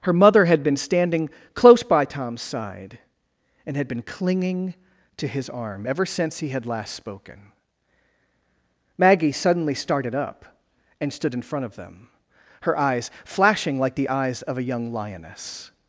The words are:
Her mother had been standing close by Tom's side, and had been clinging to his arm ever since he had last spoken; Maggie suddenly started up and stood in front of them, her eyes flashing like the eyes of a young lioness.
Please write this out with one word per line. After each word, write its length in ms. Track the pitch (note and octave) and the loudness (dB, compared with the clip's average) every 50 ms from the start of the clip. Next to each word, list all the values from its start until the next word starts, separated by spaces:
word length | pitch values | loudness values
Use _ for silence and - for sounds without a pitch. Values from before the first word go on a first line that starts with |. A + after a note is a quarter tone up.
| - | 0
Her 100 | F#3 F3 | 2 4
mother 320 | F3 G3 G#3 G#3+ A3 F#3 | 8 8 8 8 8 6
had 180 | E3+ E3+ C#3+ C#3 | 6 4 4 4
been 140 | D3+ C#3 | 2 0
standing 520 | C#3 - - F#3 F3 F3 E3+ E3+ D#3+ D#3+ D3 - - - _ _ | 0 0 0 2 2 2 2 0 -2 -2 -4 -8 -16 -20 _ _
close 300 | - - A#3+ B3 - - | 8 10 10 10 10 6
by 220 | - F3 D3+ C#3 | 2 2 2 2
Tom's 360 | - - C#3+ B2+ A#2 A#2+ B2 | 0 -4 -8 -8 -8 -8 -10
side, 580 | - - - B2 A2 G2+ F#2+ F#2+ F#2+ G2 - - _ _ _ _ _ _ _ _ _ _ _ _ _ | -12 -8 -8 -8 -8 -8 -10 -14 -16 -16 -18 -20 _ _ _ _ _ _ _ _ _ _ _ _ _
and 120 | - C#3 | -8 -6
had 100 | C#3+ C#3+ | -6 -4
been 140 | - C3 A#2 | -4 -6 -8
clinging 720 | A#2 - - - F#3 F3+ F#3 F#3 F3+ F#3 F#3 F3+ F#3 F#3 F3 _ _ _ _ _ _ _ _ | -8 -10 -10 -4 -2 -2 0 0 -2 -2 -2 -4 -6 -6 -8 _ _ _ _ _ _ _ _
to 100 | - D#3+ | -8 -8
his 220 | C#3 A2 C#3 B2+ - | -4 -4 -6 -8 -6
arm 360 | C3 B2 A#2 G#2+ G2 G2 G#2 | -10 -8 -8 -8 -8 -8 -6
ever 220 | B2 C3+ E3 F#3+ | -6 -2 -2 -4
since 340 | F3+ - - E3+ D#3 D3+ - | -4 -2 -4 -4 -4 -4 -8
he 100 | D#3+ C#3+ | -8 -6
had 160 | C3 C3 A2+ | -6 -6 -6
last 300 | A#2+ A#2 A2 G#2+ - - | -6 -8 -8 -8 -10 -14
spoken; 580 | - _ A2 G2+ F#2+ _ - - G2+ G2+ G#2 _ _ _ _ _ _ _ _ _ _ _ _ _ _ _ _ _ _ _ _ _ _ _ _ _ _ _ _ _ | -14 _ -14 -14 -14 _ -20 -20 -20 -20 -20 _ _ _ _ _ _ _ _ _ _ _ _ _ _ _ _ _ _ _ _ _ _ _ _ _ _ _ _ _
Maggie 340 | - F3+ F#3 G3 F3 D#3+ D3+ | 4 6 6 6 6 4 -2
suddenly 440 | C3+ - - F3+ F3 F3 D#3+ D3 C3+ | -2 0 0 2 2 2 0 -2 -4
started 380 | - - - D#3 C#3 B2+ A#2+ A2+ | -6 -2 -2 -2 -2 -2 -4 -4
up 320 | C#3+ C3+ - - _ - - _ _ _ _ _ _ _ _ _ _ | -4 -6 -6 -10 _ -20 -20 _ _ _ _ _ _ _ _ _ _
and 120 | D3+ C#3+ - | -8 -8 -6
stood 200 | - - D3 B2 | -4 -4 -4 -4
in 80 | B2 | -4
front 240 | A2+ - D#3 C#3+ C3 | -8 -6 -6 -6 -6
of 120 | G#2+ - | -8 -10
them, 340 | - F2+ F#2+ F2+ F#2 A#2 _ _ _ _ _ _ _ _ _ _ _ | -14 -16 -16 -18 -20 -20 _ _ _ _ _ _ _ _ _ _ _
her 160 | - E3+ - | -2 -2 0
eyes 340 | D3+ C#3+ C#3 B2+ A#2+ A2+ - - - - | 2 0 0 0 -2 -4 -8 -16 -20 -20
flashing 560 | - - - F#3+ G#3 G#3+ - - E3 C#3 C3 | -8 0 2 4 4 4 2 -2 -4 -2 0
like 160 | C3 C3 B2+ | -2 -2 0
the 140 | - C3+ - | -2 -4 -2
eyes 320 | C3 C3+ C3 C3 B2 - - | -2 -2 -2 -4 -4 -6 -8
of 140 | - C3 | -8 -6
a 60 | B2+ B2+ | -6 -4
young 280 | B2 B2+ A#2 A#2 A#2 | -4 -4 -4 -6 -6
lioness. 800 | A#2 A2 G#2 G#2 G2 E2+ D#2+ D#2+ F#2+ - - - - - - - _ _ _ | -6 -8 -8 -8 -10 -12 -14 -16 -18 -16 -16 -16 -16 -16 -18 -20 _ _ _